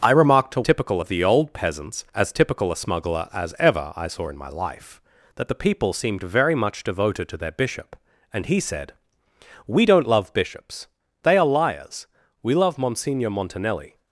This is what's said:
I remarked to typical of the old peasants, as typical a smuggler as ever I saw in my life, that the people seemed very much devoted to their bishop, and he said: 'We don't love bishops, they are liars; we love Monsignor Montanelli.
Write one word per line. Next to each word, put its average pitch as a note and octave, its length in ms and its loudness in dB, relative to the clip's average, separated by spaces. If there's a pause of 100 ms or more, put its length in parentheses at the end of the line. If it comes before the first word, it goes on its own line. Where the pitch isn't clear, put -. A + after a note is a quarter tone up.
I A#2 80 6
remarked C#3 420 6
to C3+ 80 -2
typical G#2+ 400 0
of E2 100 -4
the F2 160 0
old C#3 280 4
peasants, D#2 520 -6 (100)
as G#2 160 -2
typical G#2 400 0
a E2 60 -4
smuggler E2+ 560 -4
as F2 260 -6
ever E2 380 0
I E2+ 100 -6
saw E2 220 -8
in C#2+ 80 -12
my C#2+ 120 -14
life, D2+ 520 -10 (340)
that - 140 -8
the A#2 60 -4
people A#2+ 380 0
seemed G2+ 300 -4
very B2+ 320 2
much G#2 300 -2
devoted G2+ 440 -2
to F2+ 80 -10
their E2 140 -6
bishop, - 460 -6 (360)
and G2+ 140 -4
he F#3+ 140 0
said: D2 320 -8 (760)
'We E3+ 180 4
don't F#3+ 240 6
love G#2+ 240 2
bishops, - 540 -4 (360)
they F3 140 4
are E3+ 100 4
liars; C#3 600 -2 (340)
we A#2+ 140 0
love F3+ 240 2
Monsignor B2+ 520 -2
Montanelli. G2 640 -6 (160)